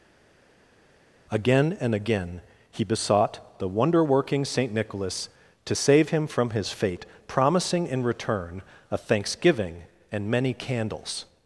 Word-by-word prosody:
Again 130 - +3
and 120 -3 0
again 100 -5 -2 0.3
he - - -3
besought - - +2 0.2
the 95 - -4
wonder 145 - +4
working 140 0 +2
Saint 130 -3 -1
Nicholas 100 -4 -4 0.4
to - - -2
save 145 +2 +5
him 155 -1 0
from 120 -5 -1
his 110 -5 -3
fate, 90 -2 -3 0.2
promising 175 +6 +2
in 130 -4 -3
return 100 -6 -3 0.3
a - - -2
thanksgiving 105 - +1 0.3
and 105 0 -4
many 125 +1 +1
candles. 115 -7 -5
120 Hz, 125 wpm, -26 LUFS, 105-140 Hz, 0.4 s, save